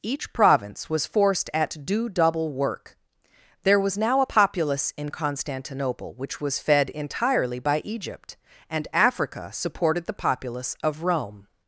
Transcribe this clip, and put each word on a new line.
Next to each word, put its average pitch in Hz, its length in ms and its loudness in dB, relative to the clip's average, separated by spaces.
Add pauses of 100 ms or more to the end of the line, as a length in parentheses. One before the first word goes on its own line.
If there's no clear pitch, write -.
Each 254 300 -6
province 143 560 4
was 156 160 0
forced 196 480 2
at 156 320 -2
do 220 240 -2
double 165 420 2
work. 131 460 -4 (640)
There 202 180 4
was 196 200 0
now 240 220 2
a 262 60 4
populace 165 720 2
in 147 140 -6
Constantinople 135 1040 -4
which 127 260 -8
was 143 200 -2
fed 147 320 4
entirely 147 680 -2
by 147 240 0
Egypt, 196 540 -10 (320)
and 151 240 -4
Africa 156 580 0
supported 165 540 -2
the 208 80 -6
populace 127 680 -4
of 156 220 -2
Rome. 107 460 -2 (180)